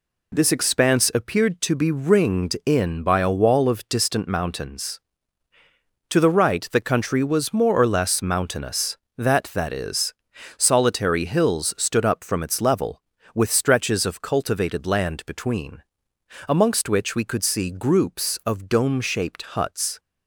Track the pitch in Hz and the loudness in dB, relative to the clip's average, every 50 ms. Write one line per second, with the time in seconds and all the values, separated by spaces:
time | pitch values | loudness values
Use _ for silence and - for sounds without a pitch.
0 | _ _ _ _ _ _ - 147 156 - 156 127 - - - - 127 131 131 127 | _ _ _ _ _ _ -2 0 2 2 2 0 0 -2 2 2 4 4 4 4
1 | - - - 120 - - - 208 220 220 175 _ - - 160 131 151 165 156 139 | 2 0 0 -2 -4 0 0 2 2 2 0 _ -2 -2 0 0 0 0 0 -2
2 | 135 156 208 208 175 113 92 90 90 85 - - _ 143 151 135 95 85 82 82 | 2 4 4 4 6 2 2 0 0 -2 -4 -4 _ 0 2 2 2 0 -2 -2
3 | 80 90 92 95 92 95 95 95 107 113 123 143 135 127 120 104 - _ - 117 | 0 2 2 2 2 2 2 4 4 4 6 4 4 2 0 -2 -4 _ -2 -2
4 | - - - 110 - - 95 85 87 87 85 - 73 69 69 67 - - - - | -2 0 0 -2 -2 -2 -2 -2 -2 -4 -4 -6 -10 -10 -10 -10 -10 -10 -10 -12
5 | _ _ _ _ _ _ _ _ _ _ _ _ _ _ _ _ _ _ _ _ | _ _ _ _ _ _ _ _ _ _ _ _ _ _ _ _ _ _ _ _
6 | _ _ - 170 156 165 170 196 190 147 92 85 - - - 120 _ - 131 120 | _ _ 2 4 4 4 4 4 2 2 2 -2 -4 -2 -2 -2 _ 0 -2 -2
7 | 110 - 139 131 139 139 156 156 143 - - 220 233 233 202 139 123 117 104 90 | -2 -2 -2 -2 0 0 -2 -2 -2 -2 0 0 2 2 4 2 2 2 2 0
8 | 90 - - - - 90 90 92 90 85 - 82 69 64 - - - - - _ | 0 0 -2 -2 0 -2 0 -2 -2 -4 -6 -10 -10 -8 -6 -6 -6 -6 -8 _
9 | _ _ _ - 117 131 135 143 - - - 98 82 71 65 65 60 50 - - | _ _ _ -4 0 2 2 0 0 -2 -6 -6 -4 -4 -6 -8 -8 -6 -4 -4
10 | - - _ _ _ _ _ - - - - - - - 131 123 123 123 - - | -6 -6 _ _ _ _ _ -20 -20 -20 -4 0 2 4 4 4 4 2 0 2
11 | 104 90 85 85 82 85 110 170 170 123 87 78 78 - - - - - - 117 | 0 0 0 0 -2 -2 0 2 2 2 0 0 -4 -6 -4 -4 -6 0 0 2
12 | 107 110 92 _ - - 101 87 80 76 - - 110 127 135 95 78 55 - _ | 2 2 0 _ -2 -4 -4 -4 -2 -4 -4 0 0 0 0 0 -2 -6 -6 _
13 | _ _ _ _ _ - _ 110 113 - - - - 139 127 120 - - 110 95 | _ _ _ _ _ -8 _ 0 0 2 2 0 4 4 4 4 4 0 0 0
14 | - 98 - - - - 143 139 - - 110 92 95 82 90 82 71 90 98 101 | 0 -2 -4 -6 -6 -2 -2 -2 0 -2 -2 -2 -2 -2 -2 -6 -2 -2 0 0
15 | 95 85 80 - - - 80 - - 123 120 95 71 69 67 - _ _ _ _ | 0 -2 -4 -8 -10 -12 -14 -6 -4 -4 -4 -4 -6 -10 -16 -20 _ _ _ _
16 | _ _ _ _ _ _ - - - - 143 165 214 233 220 - - - 107 98 | _ _ _ _ _ _ -20 -16 -4 -2 2 2 2 2 2 -2 -2 0 0 0
17 | - - - 120 110 - - 113 - - - 110 92 90 90 95 - 131 170 190 | 0 -2 -4 -4 -4 -2 -4 -4 -2 -2 -2 -2 -4 -4 -6 -4 0 2 2 2
18 | - - _ - - - - - _ 113 110 95 98 95 117 113 123 139 135 131 | 2 0 _ -6 -6 -6 -6 -4 _ -6 -6 -6 -4 0 2 2 2 2 0 -2
19 | 120 - - 113 90 80 _ - - - - 117 - - _ - - - - - | -2 -4 -4 -4 -4 -4 _ -12 -20 -10 -4 -4 -4 -4 _ -6 -6 -6 -6 -10
20 | _ _ _ _ _ | _ _ _ _ _